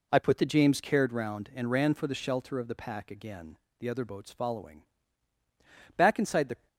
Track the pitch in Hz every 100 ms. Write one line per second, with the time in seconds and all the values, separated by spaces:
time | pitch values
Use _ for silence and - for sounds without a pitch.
0 | _ 139 - 135 147 151 143 131 - 147
1 | 131 117 110 104 104 131 120 127 151 147
2 | 147 131 - 127 - 131 117 113 - 104
3 | - 98 110 95 80 76 _ _ 117 123
4 | 113 101 - - 120 113 80 76 _ _
5 | _ _ _ _ _ _ _ - - -
6 | 185 - 208 170 135 120 _